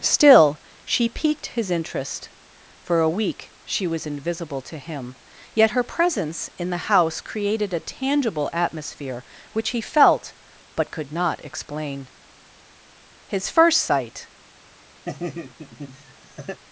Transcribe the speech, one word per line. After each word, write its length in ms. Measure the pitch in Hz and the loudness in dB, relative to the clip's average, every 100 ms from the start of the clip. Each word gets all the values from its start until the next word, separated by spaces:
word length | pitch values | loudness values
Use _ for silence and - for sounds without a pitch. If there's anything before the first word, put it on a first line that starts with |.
Still, 560 | - - 294 226 151 151 - - | -2 6 10 10 8 2 -16 -20
she 240 | - - 233 | -6 -2 -2
piqued 500 | - 302 302 - - | 0 0 0 -4 -6
his 120 | 190 | -2
interest; 640 | 170 160 156 139 - - - - - - - | -2 -2 -6 -6 -10 -14 -20 -20 -20 -20 -20
for 220 | - 170 | 0 2
a 80 | 160 | 2
week 440 | 185 208 - - - | 2 -2 -4 -14 -20
she 220 | - - | -8 -4
was 220 | 185 165 156 | -2 -2 -4
invisible 520 | 147 151 165 160 139 | -6 -4 -6 -6 -8
to 180 | - 151 | -8 -14
him, 360 | 165 147 123 131 - - - | -8 -8 -8 -12 -20 -20 -6
yet 240 | - 214 240 | 2 4 2
her 60 | |
presence 680 | 240 - 349 233 156 170 - - | -2 0 0 0 -4 -6 -12 -6
in 140 | 175 | -6
the 180 | 175 - | -4 2
house 320 | 202 165 - | 4 4 -2
created 500 | - 220 202 214 202 | -8 -4 -2 -2 -2
a 160 | 175 - | -4 -6
tangible 640 | - 262 294 254 160 143 | -6 0 2 0 -2 -2
atmosphere 720 | 170 175 160 - - 135 123 - - - | 0 -2 -2 -10 -10 -8 -8 -10 -20 -6
which 160 | 220 - | -4 -2
he 120 | 240 | -6
felt 520 | - 302 247 139 - - - - - | 0 6 6 6 -2 -20 -20 -20 -10
but 140 | - 151 | -4 -4
could 220 | - 139 | -4 -6
not 340 | 160 175 123 | -2 -2 -2
explain. 640 | 131 - - 151 147 139 131 - - - - - - - - - - - - | -8 -10 -8 -6 -6 -8 -10 -18 -20 -20 -20 -20 -20 -20 -20 -20 -20 -20 -6
His 200 | 190 - | -6 0
first 320 | - 330 - | 4 4 4
sight 520 | - 143 120 - - - - - - - - - - 135 165 135 135 - 147 - 139 - - - - - - 185 - | 0 0 0 -12 -18 -20 -20 -20 -20 -20 -20 -14 -12 -6 -6 -8 -12 -16 -20 -14 -16 -16 -20 -20 -20 -14 -12 -12 -14